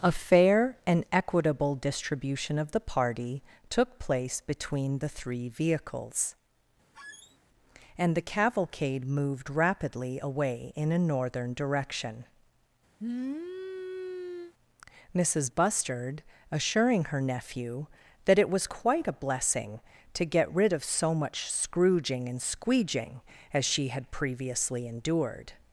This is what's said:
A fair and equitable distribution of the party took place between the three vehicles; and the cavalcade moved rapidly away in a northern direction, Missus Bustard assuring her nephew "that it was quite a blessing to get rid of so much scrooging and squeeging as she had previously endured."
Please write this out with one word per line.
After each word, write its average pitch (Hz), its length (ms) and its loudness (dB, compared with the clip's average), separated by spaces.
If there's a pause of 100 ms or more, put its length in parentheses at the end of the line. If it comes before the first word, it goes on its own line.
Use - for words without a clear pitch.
A 175 80 6
fair 202 640 6 (100)
and 170 240 4
equitable 151 640 2
distribution 139 800 -4
of 151 140 -2
the 226 80 0
party 120 640 -2 (260)
took - 300 0
place 127 420 -2
between 139 560 -2
the 147 120 -4
three 123 380 -6
vehicles; 123 880 -2 (1600)
and 170 180 4
the 170 60 2
cavalcade 165 840 0
moved 139 440 -2
rapidly 139 760 0
away 131 540 -2
in 151 160 0
a 175 120 4
northern 127 480 -2
direction, 135 720 -4 (3000)
Missus 156 360 0
Bustard 139 760 -2 (260)
assuring 214 540 2
her 139 180 -2
nephew 123 640 -4 (380)
"that 190 160 8
it 175 100 4
was 185 160 2
quite 294 420 0
a 165 120 -4
blessing 123 640 -2 (320)
to 175 100 0
get 156 260 4
rid 190 220 4
of 151 100 0
so - 300 0
much - 400 -2
scrooging 170 720 2
and 123 140 -6
squeeging 156 800 0 (320)
as 139 140 2
she 139 240 0
had 127 240 -6
previously 127 720 -4
endured." 120 680 -2 (180)